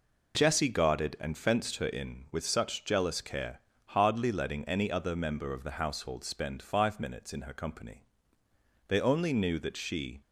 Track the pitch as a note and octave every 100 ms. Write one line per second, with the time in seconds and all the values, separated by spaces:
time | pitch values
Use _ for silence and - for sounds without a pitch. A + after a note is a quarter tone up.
0 | _ _ _ - D3+ - C#3+ G#2 D#2+ D2+
1 | D2+ - D#2 D#2 - A#2 - - D#2 C2
2 | C2 B1 C2+ D#2+ - A2+ A2 - - G2+
3 | F2+ - - C#2 B1 B1 _ _ - G2+
4 | G#2+ A2 B2 F#2+ C2+ D2 D2 F#2 G#2 F2+
5 | F2 E2+ D#2+ D2 C#2 C2 C#2+ - D#2 -
6 | - B1 - - C#2+ C2+ - G2+ G#2+ G#2
7 | C#2 A#1 - D2+ C2+ - D#2 - A1+ G#1
8 | _ _ _ _ _ _ _ _ _ G2
9 | A2+ D3+ E3+ B2 F#2 D#2+ - - - F2
10 | C2 C2 _